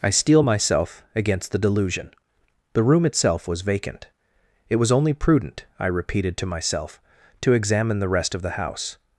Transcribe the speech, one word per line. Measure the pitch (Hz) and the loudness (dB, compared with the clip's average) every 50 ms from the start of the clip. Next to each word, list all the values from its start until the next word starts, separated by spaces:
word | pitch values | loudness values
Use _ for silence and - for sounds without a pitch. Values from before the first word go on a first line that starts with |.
| - | 0
I | 101 | 0
steel | 98 - - 147 151 156 | 0 0 4 6 6 6
myself | 147 127 107 101 - - 92 73 87 - - - _ _ _ | 6 4 0 0 0 0 0 0 0 -2 -8 -20 _ _ _
against | 113 101 104 95 90 - - | -2 0 0 -2 -2 -4 -6
the | - 98 | -4 0
delusion; | 104 104 101 104 98 90 85 90 80 - _ _ _ _ _ _ _ _ _ _ _ _ _ | 0 2 2 2 0 -2 -4 -6 -10 -14 _ _ _ _ _ _ _ _ _ _ _ _ _
the | 117 | 0
room | 110 123 151 170 170 | 4 4 4 4 2
itself | 156 - - - 107 85 82 - | 0 0 0 0 0 0 0 -4
was | - 85 85 | -6 -6 -4
vacant: | 95 101 101 98 - - - - - _ _ _ _ _ _ _ _ _ _ _ _ _ | -2 -2 -4 -2 -4 -8 -12 -14 -20 _ _ _ _ _ _ _ _ _ _ _ _ _
it | 113 | 0
was | 117 117 113 | 0 2 4
only | 123 135 151 156 | 4 2 2 0
prudent, | 143 147 - - 160 135 85 71 - - - _ _ _ | 0 0 2 4 4 4 2 -2 -12 -16 -20 _ _ _
I | 95 92 | -4 -2
repeated | 90 87 85 - - 104 92 92 87 - | -2 -2 -4 -2 -4 -2 -2 -2 -4 -4
to | - | -6
myself, | 92 87 82 - - - 78 78 76 - _ _ _ _ _ _ _ _ _ | -6 -6 -6 -6 -4 -4 -6 -6 -8 -16 _ _ _ _ _ _ _ _ _
to | - 135 | 2 2
examine | 123 117 104 101 110 104 113 113 107 101 | 2 2 2 0 0 0 0 0 -2 -2
the | 98 92 | -2 0
rest | 95 90 82 - - | 0 0 -2 -2 -6
of | 92 | -6
the | 87 87 | -6 -8
house. | - - 87 78 - - - - - _ _ _ _ | -6 -6 -8 -8 -8 -10 -12 -12 -14 _ _ _ _